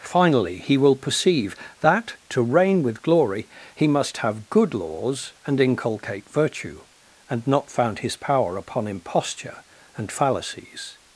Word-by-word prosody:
Finally, 160 - +3
he 140 +11 +2
will 140 0 +6
perceive, 135 - +1 0.2
that, - - +2
to 125 - 0
reign 175 +8 +4
with 115 -3 -3
glory, 165 -11 +2 0.3
he 155 - +2
must 145 -3 +1
have 105 0 -4
good 220 0 +3
laws 120 - -5
and 140 -2 +1
inculcate 120 -6 -1
virtue, 150 +1 -2 0.5
and 115 0 -5
not 140 +1 +2
found 115 -5 -1
his - - -4
power - - 0
upon 105 - -5
imposture 95 -3 -5 0.3
and - - -8
fallacies. - - -3
135 Hz, 140 wpm, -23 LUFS, 110-150 Hz, 0.5 s, will